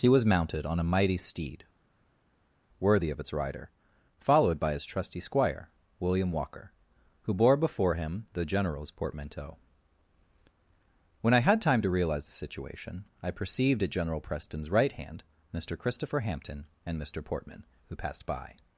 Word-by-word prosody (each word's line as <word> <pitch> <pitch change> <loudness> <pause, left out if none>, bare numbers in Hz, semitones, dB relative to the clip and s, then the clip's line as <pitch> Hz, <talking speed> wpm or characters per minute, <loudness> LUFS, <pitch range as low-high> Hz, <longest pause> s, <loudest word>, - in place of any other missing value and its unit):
He 125 - +7
was 130 -2 +7
mounted 80 -7 +2
on 80 +3 -1
a 85 0 0
mighty 95 0 +4
steed, 85 -6 -4 1.1
worthy 100 -3 +4
of 75 - -4
its - - -7
rider, - - -5 0.5
followed 80 -3 +5
by 75 -1 +1
his 70 - -4
trusty - - -5
squire, - - 0 0.3
William 90 0 +1
Walker, 75 - -6 0.5
who 110 - -2
bore 120 +7 +7
before 100 - +1
him 85 +6 -5
the 85 -1 -2
General's 80 -5 -2
portmanteau. 75 -1 -8 1.7
When 115 +2 +5
I 125 - +9
had 205 - +5
time 125 - +4
to 95 - +2
realize 80 -5 0
the - - -11
situation, 90 +3 -9 0.2
I 90 - -2
perceived 130 +6 +1
at 95 - +1
General 80 -3 -2
Preston's 75 0 -7
right 115 +9 +5
hand 80 +2 -12 0.3
Mister 85 0 -4
Christopher 125 +4 -1
Hampton 75 - -6 0.2
and 85 -2 -4
Mister 75 - -5
Portman, - - -8 0.2
who - - -10
passed - - -7
by. - - -7
90 Hz, 155 wpm, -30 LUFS, 80-110 Hz, 1.7 s, I